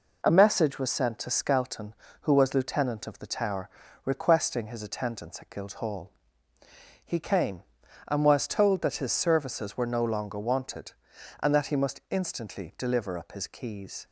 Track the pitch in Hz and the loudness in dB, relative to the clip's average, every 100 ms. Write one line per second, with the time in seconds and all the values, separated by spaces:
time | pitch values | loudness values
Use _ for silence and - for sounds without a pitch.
0 | _ _ 156 165 208 - 151 - 131 - | _ _ 4 8 6 6 0 2 -4 0
1 | 123 117 - - - 135 123 - 107 - | -2 -2 -6 -4 0 0 0 -8 -10 -12
2 | - - - 139 135 135 127 - 131 110 | -20 -6 2 4 6 2 0 -2 -2 -2
3 | - - 107 - 110 98 92 - - - | -8 -12 -10 -4 -2 -4 -6 -16 -20 -8
4 | - 135 - 165 - 127 110 117 107 - | -4 0 4 4 4 -4 -6 -10 -10 -4
5 | 123 113 80 - - - 98 - 113 98 | -4 -4 -12 -14 -10 -8 -8 -6 -6 -6
6 | 87 _ _ _ _ _ - - - - | -10 _ _ _ _ _ -20 -20 -20 -20
7 | _ 170 - 190 127 90 - _ - - | _ -6 0 2 2 -4 -14 _ -20 -20
8 | - 147 151 143 - - 208 190 147 - | -4 4 6 4 2 2 4 4 0 -2
9 | 131 - 170 160 143 - 104 - 120 120 | -4 -2 2 2 0 -6 -6 -2 -2 0
10 | 117 110 107 104 110 131 - - - _ | 0 0 -2 -6 0 -2 -2 -12 -14 _
11 | _ - - - 147 147 - 143 135 - | _ -20 -20 -2 2 2 2 0 0 -4
12 | _ 190 180 - 107 - 82 - 123 123 | _ -4 -2 -6 -10 -8 -10 -6 0 0
13 | 101 87 - 101 - - 117 101 98 - | 0 -6 -6 -10 -10 -8 -8 -8 -10 -12
14 | - | -14